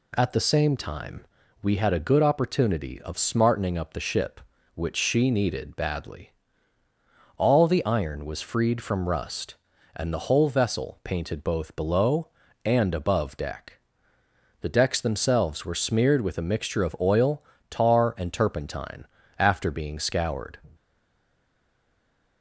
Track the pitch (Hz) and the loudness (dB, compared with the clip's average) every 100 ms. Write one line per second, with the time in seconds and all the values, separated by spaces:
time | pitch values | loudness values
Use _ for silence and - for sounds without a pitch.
0 | _ - 123 - - 151 151 139 - 73 | _ -2 0 0 2 2 2 0 -4 -8
1 | - - - _ _ _ 101 98 107 87 | -8 -12 -18 _ _ _ 0 2 2 0
2 | 78 143 147 - - - 117 80 67 53 | 2 4 4 0 -2 0 0 0 -4 -10
3 | - 85 - 117 113 - 92 85 78 - | -10 -4 -2 4 4 4 0 -2 -4 -8
4 | - 107 76 - - _ _ - 82 - | -2 -2 -2 -8 -20 _ _ -6 -4 -2
5 | - 120 131 110 98 71 67 73 78 73 | 0 2 2 2 0 -2 -8 -6 -4 -4
6 | - - - _ _ _ _ _ _ _ | -8 -16 -18 _ _ _ _ _ _ _
7 | _ _ _ - 104 143 165 180 - 113 | _ _ _ 0 4 4 4 2 2 0
8 | 80 73 76 78 - 117 117 117 - 98 | -2 -6 -8 -10 -4 0 0 0 -2 -2
9 | 90 82 - - - - _ _ _ - | 0 -2 -4 -12 -12 -16 _ _ _ -8
10 | 82 80 - 135 151 131 120 - - - | -6 -6 2 2 4 2 0 -2 -8 -10
11 | - 90 82 78 87 82 78 - 78 90 | -6 -4 -4 -4 -2 -4 -4 -6 0 2
12 | 110 156 160 _ _ _ 107 123 101 82 | 2 0 -4 _ _ _ 0 2 2 0
13 | 87 90 71 - 71 - - - _ _ | 0 0 -2 -6 -8 -8 -18 -20 _ _
14 | _ _ _ _ _ _ 85 117 131 - | _ _ _ _ _ _ 0 2 2 2
15 | 120 107 - 123 85 80 - 85 - 113 | -2 0 2 2 2 -4 -8 -6 0 2
16 | 127 147 98 - 85 107 - 113 87 - | 4 2 0 -2 -2 -2 -2 -2 -2 2
17 | 92 104 131 147 _ _ _ - 117 117 | 2 4 2 0 _ _ _ 0 4 4
18 | 117 - 87 - 107 80 73 78 - - | 2 -2 -6 0 0 0 -8 -8 -10 -14
19 | - _ _ - 98 92 90 76 76 76 | -18 _ _ 2 2 4 -2 -4 -6 -6
20 | - 90 82 67 50 - - - _ _ | -4 -2 -2 -4 -10 -18 -20 -20 _ _
21 | _ _ _ _ _ _ _ _ _ _ | _ _ _ _ _ _ _ _ _ _
22 | _ _ _ _ | _ _ _ _